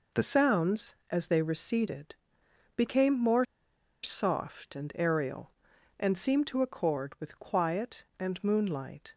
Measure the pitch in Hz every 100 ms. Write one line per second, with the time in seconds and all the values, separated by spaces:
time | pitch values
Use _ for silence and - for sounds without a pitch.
0 | _ - 110 277 277 190 165 214 - -
1 | _ 175 - 160 160 160 - 226 220 139
2 | 147 - _ _ _ _ _ - 233 262
3 | 269 269 233 240 247 _ _ _ _ _
4 | - - 190 151 - - - 139 147 -
5 | 170 160 135 - - _ _ _ _ -
6 | 196 185 - 277 294 262 254 - 165 123
7 | 139 - 151 - - 190 165 180 240 -
8 | - - 185 185 202 214 202 139 131 143
9 | -